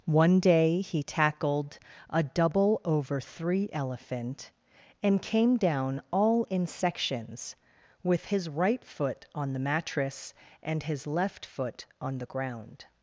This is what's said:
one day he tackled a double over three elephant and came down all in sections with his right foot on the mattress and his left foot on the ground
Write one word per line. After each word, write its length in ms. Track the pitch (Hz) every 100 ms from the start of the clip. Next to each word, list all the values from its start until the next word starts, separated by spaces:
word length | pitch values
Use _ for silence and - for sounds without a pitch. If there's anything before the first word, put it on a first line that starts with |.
one 340 | - 151 165 185
day 420 | 185 165 160 175
he 220 | 196 156
tackled 760 | - - 151 - 147 147 147 - - - -
a 140 | 165
double 580 | 147 - 165 180 202 220
over 340 | 175 151 135 139
three 500 | - - 165 190 202
elephant 760 | 156 135 123 - 123 120 143 - _ _ _ - _
and 180 | 202 196
came 360 | - 220 233 247
down 440 | 180 139 131 135 -
all 340 | 185 220 233 -
in 180 | 185 175
sections 880 | - 175 - - 123 110 117 - - _ _ _ _
with 240 | 180 175 -
his 220 | 202 170
right 340 | 147 185 247
foot 440 | - - 139 - -
on 180 | 156 143
the 60 | 135
mattress 760 | 135 151 - - 139 - - - - -
and 200 | - 156
his 220 | 147 143
left 400 | 147 160 190 -
foot 400 | - - 127 - - _
on 180 | 135 135
the 60 |
ground 600 | 123 131 131 117 110 143 - _